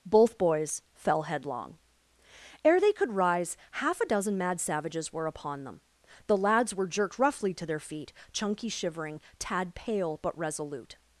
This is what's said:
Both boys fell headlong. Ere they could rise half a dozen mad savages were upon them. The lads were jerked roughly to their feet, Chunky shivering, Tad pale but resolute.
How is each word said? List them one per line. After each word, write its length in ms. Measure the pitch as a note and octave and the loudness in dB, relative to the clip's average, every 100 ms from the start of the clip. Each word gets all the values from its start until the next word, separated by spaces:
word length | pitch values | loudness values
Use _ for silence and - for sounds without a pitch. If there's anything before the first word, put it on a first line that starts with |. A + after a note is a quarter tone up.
Both 320 | F3+ G#3+ A3+ - | 6 8 8 4
boys 440 | F3 D#3 D3+ - _ | 2 2 -2 -6 _
fell 300 | _ - D#3 | _ 0 0
headlong. 540 | D#3 D3+ C#3 A#2+ D2 D#3+ _ _ _ _ _ - - - | 0 -6 -4 -8 -8 -16 _ _ _ _ _ -20 -20 2
Ere 160 | D4+ F4+ | 6 6
they 120 | G#4 | 4
could 220 | G#4 C#4+ | 2 0
rise 440 | G3 F3+ F3 F3 - - | 2 2 2 -2 -8 -12
half 300 | - C#4+ F4+ | -4 -2 0
a 40 | |
dozen 320 | A#4 G#3 G3 G3 | 0 0 0 0
mad 220 | F3+ F3+ | 0 -2
savages 520 | - D3+ D3+ D#3+ D3+ | -2 -2 -2 -6 -6
were 160 | D#3+ D#3+ | -4 -6
upon 360 | - D3+ C#3+ | -4 -8 -8
them. 180 | C3 E2 _ _ _ - - | -10 -16 _ _ _ -18 0
The 100 | G3+ | 2
lads 380 | G3 A3+ A#3+ | 4 4 2
were 120 | F#3+ F#3 | -2 -4
jerked 300 | F#3 G3 - | 0 -2 2
roughly 360 | C4+ - G3 | 0 2 -4
to 100 | F3 | -4
their 140 | D#3+ D3+ | -4 -6
feet, 340 | - D3+ C#3 - - | -6 -12 -12 -18 -10
Chunky 380 | - G#3 G#3 A3+ | -4 -4 -4 -6
shivering, 520 | - F3+ D#3+ D#3 D3+ - _ | -4 -4 -4 -8 -8 -16 _
Tad 360 | - F#3 F#3 | -4 -4 -4
pale 440 | - - G#3+ E3+ D#3 | -8 -4 -2 -2 -2
but 160 | F3+ D3+ | -6 -4
resolute. 600 | D#3+ D3+ D3+ C#3 - - _ _ | -6 -6 -8 -8 -12 -20 _ _